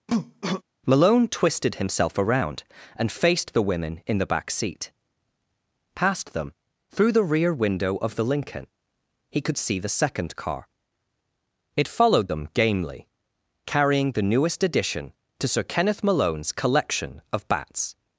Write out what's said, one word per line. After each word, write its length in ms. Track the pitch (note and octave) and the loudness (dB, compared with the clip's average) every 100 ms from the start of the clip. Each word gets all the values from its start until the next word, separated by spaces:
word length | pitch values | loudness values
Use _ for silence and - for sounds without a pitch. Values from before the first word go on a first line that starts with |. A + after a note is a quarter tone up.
| - A#3 - _ F#3 F#3 _ _ - | -2 -2 -2 _ -4 -4 _ _ 2
Malone 400 | C3+ F3 A#3+ A#3 | 4 6 4 2
twisted 480 | - E3+ - A#2+ | 2 0 0 -4
himself 420 | - F#2+ - E2+ - | -2 -4 0 0 0
around 480 | G2 C3 D#2 C2+ - - - - | 0 0 -2 -6 -16 -20 -20 -4
and 140 | A#2 | -4
faced 420 | - F3 F3 - | 0 0 2 0
the 80 | A#2+ | 0
women 400 | G2 F2 D#2+ D#2+ | 0 0 -2 -6
in 120 | - G#2 | -4 -2
the 100 | F#2 | 0
back 240 | E2 - | -2 -4
seat. 400 | - G#2 - - _ _ _ _ _ _ _ _ _ _ | -6 -6 -8 -16 _ _ _ _ _ _ _ _ _ _
Past 380 | - F#2+ F#2 - | -4 -2 -2 -6
them, 200 | - C#2+ _ _ _ _ | -6 -6 _ _ _ _
through 220 | - A3 | 2 4
the 100 | A3+ | 4
rear 300 | F#3 D#3 E3+ | 2 2 2
window 420 | D3 G#2 F#2+ F#2+ G2 | 2 0 2 0 0
of 200 | A2+ - | -2 -2
the 80 | |
Lincoln, 420 | A2+ C#3+ C3+ - - _ _ _ _ _ _ | -2 -2 -4 -10 -12 _ _ _ _ _ _
he 100 | - | -4
could 160 | D3 C#3+ | -4 -4
see 220 | - F#2+ | -2 -2
the 100 | G2+ | -2
second 460 | - C#3+ - E2+ | -2 -2 -2 -6
car. 320 | - - C#2 - _ _ _ _ _ _ _ _ _ _ - | -6 -6 -6 -10 _ _ _ _ _ _ _ _ _ _ -2
It 100 | D3 | -2
followed 440 | - A#3 D3+ G2 | 4 6 6 2
them 200 | D#2 D2 | -4 -2
gamely, 540 | - A2+ G2 D#2 C2 - _ _ _ _ _ - | 0 2 2 -2 -8 -18 _ _ _ _ _ -4
carrying 460 | D3 C#3+ C#3 C#3 | 0 2 2 2
the 100 | A#2 | 0
newest 420 | G2+ A#2 D#3+ - | 2 2 2 0
addition 480 | F#3+ C#3 F#2+ D#2+ C#2+ _ _ _ | 0 0 -2 -6 -10 _ _ _
to 100 | C3 | -2
Sir 140 | A#2 | -2
Kenneth 400 | F#2+ - F#3+ G#3 | -2 -2 0 0
Malone's 480 | G3+ F3 F#2 D#2+ D2+ | 0 2 0 0 -6
Collection 720 | - B2 C#3+ - - C#2 C2 _ | -4 0 0 0 -6 -6 -12 _
of 140 | G#2+ _ | -8 _
Bats. 480 | E2+ - - - - _ | -4 -4 -10 -10 -12 _